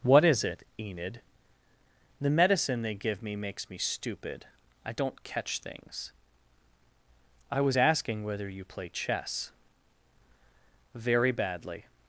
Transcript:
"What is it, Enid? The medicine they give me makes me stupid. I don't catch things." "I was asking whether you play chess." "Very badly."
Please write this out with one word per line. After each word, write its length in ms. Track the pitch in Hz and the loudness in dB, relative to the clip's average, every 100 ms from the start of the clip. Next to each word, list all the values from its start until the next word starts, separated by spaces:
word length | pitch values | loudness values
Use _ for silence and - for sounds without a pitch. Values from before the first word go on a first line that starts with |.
"What 220 | 123 139 | 8 8
is 180 | 165 120 | 8 4
it, 220 | 98 82 - - | 0 -6 -14 -10
Enid? 420 | 104 87 90 120 _ _ _ _ _ _ _ _ _ _ | -10 -6 -8 -10 _ _ _ _ _ _ _ _ _ _
The 120 | 143 | 0
medicine 500 | 151 185 196 - 120 | 4 4 4 0 -2
they 140 | 113 | -2
give 260 | 101 113 101 | -2 -2 -2
me 140 | 107 | -4
makes 340 | 104 101 95 - | -4 -6 -8 -12
me 80 | 90 | -6
stupid. 680 | - - 123 98 82 69 - _ _ _ | -4 -4 -6 -6 -6 -8 -12 _ _ _
I 100 | - | -10
don't 300 | 117 135 - | -2 -4 -4
catch 360 | - 117 - - | -6 -6 -4 -8
things." 520 | - - - - - _ _ _ _ _ _ _ _ _ _ - _ _ _ | -8 -14 -14 -14 -14 _ _ _ _ _ _ _ _ _ _ -20 _ _ _
"I 100 | 131 | 0
was 160 | 143 127 | 2 4
asking 480 | 135 160 - 107 | 4 4 -2 -4
whether 240 | 104 101 98 | -4 -4 -6
you 160 | 95 | -8
play 240 | 95 - 90 | -10 -10 -8
chess." 600 | - - 104 - - - _ _ _ _ _ _ _ _ _ - _ _ _ _ | -6 -2 -2 -4 -10 -10 _ _ _ _ _ _ _ _ _ -20 _ _ _ _
"Very 380 | 120 117 120 127 | -6 2 4 4
badly." 520 | 120 98 87 90 87 - _ | 2 -2 -4 -8 -10 -14 _